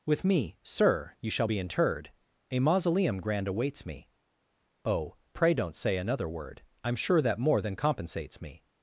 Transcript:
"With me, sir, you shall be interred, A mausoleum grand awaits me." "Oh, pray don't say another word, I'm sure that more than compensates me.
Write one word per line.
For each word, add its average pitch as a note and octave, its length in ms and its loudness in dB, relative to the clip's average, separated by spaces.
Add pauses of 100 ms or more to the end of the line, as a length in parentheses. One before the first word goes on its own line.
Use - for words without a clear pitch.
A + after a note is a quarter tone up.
"With D3+ 180 0
me, E3+ 400 2
sir, F#2+ 580 2
you A2 80 -4
shall A2+ 180 0
be G#2+ 140 2
interred, F2+ 520 -2 (400)
A B2+ 100 0
mausoleum E3 600 2
grand G2+ 280 -2
awaits A#2+ 360 -4
me." - 240 -10 (760)
"Oh, F2 320 -2 (160)
pray E3 220 2
don't F#2+ 200 -2
say G2+ 220 0
another G2+ 320 -2
word, D#2 340 -10 (220)
I'm A#2+ 100 0
sure E3+ 260 2
that A2 180 0
more B2+ 220 2
than G2 140 -4
compensates E2+ 640 -4
me. D2+ 220 -12 (200)